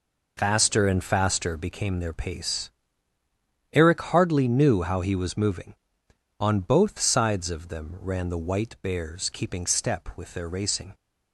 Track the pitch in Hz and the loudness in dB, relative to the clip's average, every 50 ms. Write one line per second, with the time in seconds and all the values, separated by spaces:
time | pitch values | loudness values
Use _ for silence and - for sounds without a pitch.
0 | _ _ _ _ _ _ _ - 101 101 104 110 - - - 113 101 98 92 92 | _ _ _ _ _ _ _ -2 0 0 2 2 2 2 4 4 4 4 2 0
1 | - - 107 98 95 98 - - - 90 82 76 85 87 - - 104 101 92 90 | 0 0 0 2 2 2 0 -2 -2 -4 -4 -4 -6 -8 -6 -4 -4 -4 -2 -2
2 | 87 82 78 - - 95 92 - 87 - - - - - _ _ _ _ _ _ | -4 -6 -6 -6 -6 -6 -6 -6 -6 -6 -6 -6 -8 -10 _ _ _ _ _ _
3 | _ _ _ _ _ _ _ _ _ _ _ _ _ _ - 143 160 170 165 - | _ _ _ _ _ _ _ _ _ _ _ _ _ _ 4 6 6 6 6 2
4 | - - - 170 185 170 156 143 131 120 120 131 151 147 113 90 82 85 92 92 | -2 2 4 4 4 4 4 2 2 4 4 4 6 6 4 4 2 0 -2 -2
5 | 87 101 98 92 92 87 - - 104 104 92 85 - - - _ _ _ _ _ | 0 0 0 0 -2 -2 -2 0 0 0 0 -2 -10 -16 -20 _ _ _ _ _
6 | _ _ _ _ _ _ _ _ 104 107 107 101 90 - 127 165 214 208 - - | _ _ _ _ _ _ _ _ 0 2 2 0 2 4 4 4 4 2 0 -2
7 | - - - 131 113 110 104 95 85 85 85 78 85 85 82 80 76 80 87 95 | 0 2 2 2 2 2 0 -2 -4 -6 -8 -8 -8 -12 -12 -10 -10 -10 -12 -8
8 | 95 92 92 92 90 87 87 85 80 82 92 101 - - - _ - 98 92 90 | -6 -4 -2 -2 -2 -2 -4 -4 -2 -2 -2 -2 -2 -4 -8 _ -6 -4 -4 -4
9 | 80 78 82 92 - - - - 110 - - 90 87 - - - - 131 104 - | -6 -8 -8 -8 -8 -8 -4 -6 -6 -6 -6 -6 -2 -2 -2 -2 0 -2 -4 -4
10 | _ - - - 90 - - 92 85 85 90 92 104 95 - - 85 92 101 _ | _ -14 -12 -12 -14 -10 -10 -8 -8 -6 -4 -4 -2 -2 -4 -6 -8 -12 -18 _
11 | _ _ _ _ _ _ | _ _ _ _ _ _